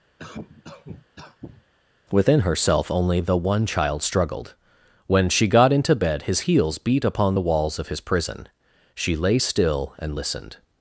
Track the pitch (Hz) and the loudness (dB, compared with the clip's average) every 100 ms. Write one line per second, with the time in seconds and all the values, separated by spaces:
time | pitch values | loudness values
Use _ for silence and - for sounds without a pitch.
0 | _ _ - - - - - - - - | _ _ -16 -16 -16 -20 -20 -20 -18 -18
1 | _ - - _ - - _ _ _ _ | _ -20 -20 _ -20 -20 _ _ _ _
2 | _ 98 98 147 90 78 - 78 - 90 | _ 2 4 4 2 0 2 2 2 0
3 | 90 87 90 90 90 104 110 - 73 73 | 2 0 2 0 2 0 0 -2 -2 -4
4 | - 95 78 - - - _ _ _ _ | -2 -2 -2 -4 -12 -20 _ _ _ _
5 | - 95 92 - 107 110 127 139 143 131 | 0 2 2 2 4 6 6 4 2 0
6 | 85 73 - 92 - 165 78 78 113 135 | 0 -2 -4 -4 0 2 0 -2 -2 0
7 | 123 - 101 95 87 80 76 - 78 78 | 0 0 0 2 0 0 0 -4 -8 -8
8 | - 87 - - - _ _ _ _ - | -2 -2 -2 -10 -16 _ _ _ _ -8
9 | - 80 90 123 - - 85 71 67 - | -4 0 2 0 0 0 0 0 -6 -8
10 | 78 73 - - 52 - _ _ | -8 -6 -8 -10 -12 -20 _ _